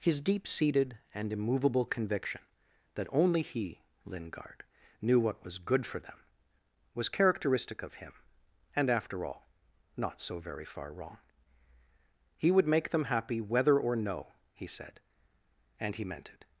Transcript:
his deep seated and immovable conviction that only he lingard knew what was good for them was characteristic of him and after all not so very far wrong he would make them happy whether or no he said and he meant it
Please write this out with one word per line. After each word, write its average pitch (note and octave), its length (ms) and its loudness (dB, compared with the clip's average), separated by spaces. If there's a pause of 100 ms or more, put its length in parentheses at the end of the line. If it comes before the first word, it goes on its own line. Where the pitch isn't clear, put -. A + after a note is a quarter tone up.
his D3+ 180 2
deep G3 280 0
seated C#3 500 2 (160)
and G#2+ 180 -2
immovable A#2+ 540 2
conviction G#2 560 -2 (540)
that G2+ 160 -2
only E3+ 320 4
he G2+ 400 -6 (200)
lingard E2 600 -10 (360)
knew B2 200 4
what A2+ 240 0
was F2+ 160 -10
good A#2 260 0
for - 140 -8
them - 180 -14 (800)
was A#2 120 -2
characteristic D3 760 2
of D2+ 100 -12
him - 180 -16 (640)
and C#3+ 140 2
after A2 340 -2
all - 240 -8 (480)
not G#2+ 240 -4
so F2 200 -6
very D#2 260 -10
far D2 260 -10
wrong E2+ 280 -12 (1160)
he D#3+ 140 2
would F#3 180 6
make D#3 220 2
them D#3 160 0
happy A#2 340 -2
whether B2 380 4
or A#2+ 180 0
no G2+ 340 -2 (260)
he G2 100 -8
said - 360 -8 (760)
and G#2+ 160 -2
he G#2+ 80 -6
meant F2+ 300 -8
it - 120 -20 (160)